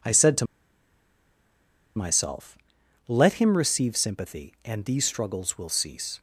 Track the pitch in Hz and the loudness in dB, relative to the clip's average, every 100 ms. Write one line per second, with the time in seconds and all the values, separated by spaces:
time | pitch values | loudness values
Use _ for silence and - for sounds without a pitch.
0 | 113 107 156 127 120 _ _ _ _ _ | 2 6 6 4 -4 _ _ _ _ _
1 | _ _ _ _ _ _ _ _ _ 110 | _ _ _ _ _ _ _ _ _ -6
2 | 87 80 73 69 - - _ _ _ _ | -2 -2 -2 -8 -14 -20 _ _ _ _
3 | - 120 170 - 226 190 151 - 123 - | -4 4 4 6 2 4 0 0 -2 -2
4 | 110 98 95 76 71 _ - 110 101 135 | -4 -6 -10 -10 -14 _ -8 -6 -4 -2
5 | - - 104 95 92 - 85 - 78 - | -2 -2 -6 -4 -6 -8 -6 -4 -4 -8
6 | - - | -12 -10